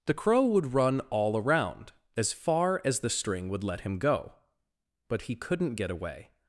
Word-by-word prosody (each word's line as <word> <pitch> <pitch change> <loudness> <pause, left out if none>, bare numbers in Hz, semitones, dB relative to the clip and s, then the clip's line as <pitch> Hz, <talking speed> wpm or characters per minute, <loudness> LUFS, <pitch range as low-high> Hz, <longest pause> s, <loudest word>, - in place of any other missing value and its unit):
The 155 - +2
crow 230 - +4
would 195 - +2
run 135 0 +4
all 105 +1 +1
around, 110 - 0 0.2
as 115 -1 +2
far 175 +3 +1
as 135 -4 +2
the 120 - -2
string 95 -5 -2
would 100 0 -5
let 100 - -4
him 95 -2 -5
go; - - 0 0.7
but - - -3
he 125 - -6
couldn't 180 - -2
get 105 - -3
away. 85 -2 -8
125 Hz, 185 wpm, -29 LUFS, 105-170 Hz, 0.7 s, crow